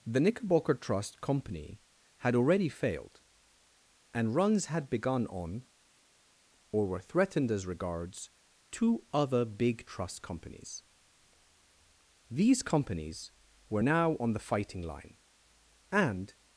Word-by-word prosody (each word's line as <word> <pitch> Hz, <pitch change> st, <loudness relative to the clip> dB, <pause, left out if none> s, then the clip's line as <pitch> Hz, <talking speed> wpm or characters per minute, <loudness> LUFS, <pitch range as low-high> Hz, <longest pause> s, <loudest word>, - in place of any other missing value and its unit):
The 115 Hz, +3 st, +1 dB
Knickerbocker 170 Hz, -, +4 dB
Trust 100 Hz, -6 st, -4 dB
Company 110 Hz, -, -4 dB, 0.4 s
had 125 Hz, 0 st, +2 dB
already 165 Hz, +8 st, +5 dB
failed, -, -, -5 dB, 0.9 s
and 115 Hz, -1 st, +1 dB
runs 200 Hz, +2 st, +4 dB
had 160 Hz, -3 st, -4 dB
begun 125 Hz, -1 st, 0 dB
on, 95 Hz, +7 st, -9 dB, 1.1 s
or 105 Hz, -1 st, +2 dB
were 95 Hz, -1 st, -4 dB
threatened 160 Hz, -, +1 dB
as 100 Hz, -3 st, -1 dB
regards, 90 Hz, -1 st, -7 dB, 0.4 s
two 230 Hz, 0 st, +2 dB
other 135 Hz, -4 st, +3 dB
big 115 Hz, +1 st, -1 dB
trust -, -, -8 dB
companies. -, -, -11 dB, 1.5 s
These 230 Hz, -, +5 dB
companies 90 Hz, -, -2 dB, 0.4 s
were 105 Hz, 0 st, +1 dB
now 160 Hz, +4 st, +4 dB
on 120 Hz, -1 st, 0 dB
the 110 Hz, -, -4 dB
fighting 100 Hz, -3 st, -3 dB
line, 80 Hz, -4 st, -12 dB, 0.7 s
and 95 Hz, +1 st, +1 dB
120 Hz, 110 wpm, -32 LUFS, 100-160 Hz, 1.5 s, already